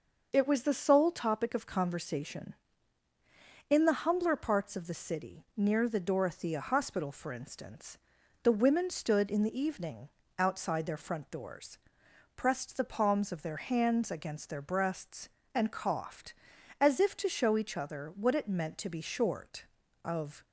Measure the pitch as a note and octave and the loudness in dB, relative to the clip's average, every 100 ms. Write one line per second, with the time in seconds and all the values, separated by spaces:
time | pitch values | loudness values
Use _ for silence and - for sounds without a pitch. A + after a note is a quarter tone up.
0 | _ _ _ C4+ C4+ C#4 D4 C4 - C#4+ | _ _ _ 2 4 2 2 0 6 6
1 | E4 E4+ A3+ G#3+ A#3 A3+ - F#3+ F3+ E3+ | 6 2 -2 0 -2 -4 -4 -2 0 -2
2 | - D3 D3 - - - _ _ _ _ | -4 -6 -6 -10 -12 -16 _ _ _ _
3 | _ _ _ _ - - _ D4 D#4+ D4 | _ _ _ _ -20 -20 _ 4 6 4
4 | D#4 F4 E4+ D4+ - G3+ - F#3+ E3+ - | 0 2 2 0 2 0 0 -10 -8 -8
5 | - D#3+ - D3+ - - G3+ A3 A#3 G#3+ | -6 -6 -6 -16 -12 0 2 2 2 0
6 | F3 F#3+ F#3 - E3+ D#3 - C4+ C4 F#3 | 0 2 0 -2 -4 -4 0 0 0 -4
7 | C#3+ - D#3 A#2+ - - - G#2+ - - | -6 -8 -10 -8 -10 -12 -14 -14 -18 -20
8 | _ _ _ _ A#3+ G#3 B3+ D#4+ F4+ - | _ _ _ _ 2 6 6 4 0 -4
9 | - G#3 G3+ G#3+ G#3+ B3 D4+ D4 E3+ A2+ | 2 2 2 2 0 0 -4 -4 -8 -8
10 | C3 _ _ - F#3 F#3 - D#3+ D#3+ D3+ | -16 _ _ 0 0 0 -4 -2 -2 -6
11 | - D#3+ C#3+ D3 G2+ - - - _ _ | -6 -8 -6 -10 -10 -12 -18 -20 _ _
12 | _ - _ - B3+ C4 - - - - | _ -20 _ -2 0 0 -4 -4 -4 2
13 | G#3 G3+ G3+ E3 E3+ D3+ - A#3+ A#3 A#3 | 2 2 0 -4 -6 -8 -2 2 2 2
14 | A3+ E3 D#3+ D3+ - D3 C#3+ F#3 F#3+ F#3 | 0 -4 -6 -8 -8 -8 -2 0 0 -2
15 | - - - _ _ B3+ A3 - G#3 C#3+ | -12 -18 -18 _ _ 0 0 0 -2 -2
16 | F2 - - - - - - - D4 B3 | -6 -16 -20 -20 -20 -20 -20 4 4 6
17 | G4 - F#4 - A3+ A3 G#3+ F3+ D3 D3 | 2 2 -4 0 2 2 -2 -6 -6 -8
18 | D3 G3+ A#3 C#4+ G#3+ F#3 D#3+ - F#3+ D#3+ | -10 0 0 0 0 -2 -2 -4 -8 -6
19 | - - A3 G#2+ - - - _ _ _ | -8 0 0 0 -8 -18 -20 _ _ _
20 | F3 E3 D3 - _ | -6 -6 -6 -12 _